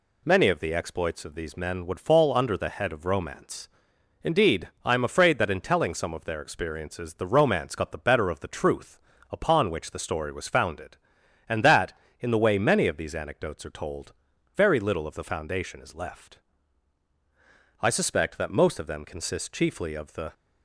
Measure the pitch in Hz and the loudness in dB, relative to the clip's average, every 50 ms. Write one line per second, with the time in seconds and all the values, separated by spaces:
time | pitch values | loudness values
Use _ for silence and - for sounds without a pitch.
0 | _ _ _ _ _ 156 180 196 156 101 87 76 - 80 80 85 - - _ - | _ _ _ _ _ 2 4 6 6 4 4 2 -2 -2 -2 -2 -4 -4 _ -2
1 | 87 85 80 - - 80 71 80 82 76 - - 90 90 92 92 87 85 90 - | -2 -2 -2 -4 -14 -12 -10 -10 -10 -10 -8 -6 -6 -4 -4 -6 -6 -6 -8 -6
2 | - - 156 165 160 143 123 123 131 123 95 85 85 85 - - 101 90 80 76 | 2 4 6 6 6 4 2 2 2 2 -2 -2 -2 -6 -4 -4 -6 -6 -6 -6
3 | 78 90 98 98 87 76 62 - - - - - - _ _ _ _ _ _ _ | -2 0 0 0 -2 -4 -10 -14 -16 -16 -14 -14 -14 _ _ _ _ _ _ _
4 | _ _ _ _ - 156 165 185 220 180 113 87 - - _ _ _ 123 123 127 | _ _ _ _ -4 0 2 4 4 4 4 2 -2 -10 _ _ _ 0 2 2
5 | 123 117 - - 180 170 - 113 107 98 98 92 - - 175 175 147 92 80 - | 2 2 4 4 6 6 6 4 2 0 0 -2 0 0 0 2 2 0 -2 -4
6 | - 87 82 80 - - 80 76 71 - - - 87 82 78 78 78 76 - - | -6 -6 -6 -8 -6 -6 -8 -8 -8 -12 -8 -6 -6 -4 -4 -6 -8 -10 -10 -10
7 | 87 82 - _ 95 90 107 143 151 127 101 82 71 69 - - 92 - - 82 | -12 -12 -8 _ -4 2 4 4 4 4 2 0 -2 -6 -4 -4 -4 -4 -6 -2
8 | _ - 127 120 104 90 82 - - - - - - 180 127 - - - - _ | _ 2 4 4 4 0 -2 -4 -8 -12 -6 0 2 2 2 0 -6 -20 -20 _
9 | _ _ _ _ - _ - - - - 165 156 123 90 82 78 - - - 78 | _ _ _ _ -12 _ -12 -6 0 2 4 4 2 0 -2 -6 -8 -10 -10 -10
10 | - - 92 80 78 73 67 73 - - - 127 110 90 76 69 69 65 - _ | -6 -4 -4 -4 -4 -6 -8 -10 -8 0 0 0 0 0 -4 -8 -16 -20 -20 _
11 | _ _ _ _ _ _ _ _ _ - 117 107 110 147 156 110 92 - - _ | _ _ _ _ _ _ _ _ _ -4 -2 4 6 6 6 6 4 0 -6 _
12 | _ _ _ _ - 123 117 107 110 110 104 98 101 143 202 214 151 90 76 78 | _ _ _ _ -2 0 2 4 4 4 4 4 4 4 4 4 2 0 0 -2
13 | 82 76 78 80 76 73 71 _ - 76 71 - - 78 _ - 85 76 71 71 | -8 -8 -6 -8 -8 -8 -10 _ -10 -10 -10 -10 -14 -16 _ -8 -6 -6 -6 -8
14 | 69 - _ _ _ _ _ _ _ _ _ - 202 208 160 120 101 104 98 82 | -12 -16 _ _ _ _ _ _ _ _ _ 2 4 4 4 2 2 0 0 0
15 | 76 76 - 85 80 - 92 80 78 78 92 95 85 - - 67 67 78 82 82 | -2 -6 -8 -10 -8 -6 -8 -8 -6 -6 -4 -4 -6 -6 -10 -16 -18 -18 -10 -10
16 | 87 78 - - - - - _ _ _ _ _ _ _ _ _ _ _ _ _ | -10 -10 -10 -16 -20 -20 -20 _ _ _ _ _ _ _ _ _ _ _ _ _
17 | _ _ _ _ _ _ _ _ _ _ _ _ _ _ _ _ - 117 - - | _ _ _ _ _ _ _ _ _ _ _ _ _ _ _ _ 0 0 0 0
18 | 180 - - 95 82 - - - 92 82 90 117 175 175 - - 80 76 78 73 | -4 0 0 0 0 0 -2 -6 -6 -2 2 4 4 4 2 -2 -8 -6 -8 -8
19 | 73 - - 85 - - 92 82 - - - - 170 165 - - 90 80 76 76 | -8 -12 -12 -10 -6 -6 -6 -6 -8 -10 -4 -2 -2 -2 -2 -4 -6 -6 -6 -8
20 | 76 - - - 80 78 - _ _ _ _ _ | -10 -10 -10 -10 -10 -10 -12 _ _ _ _ _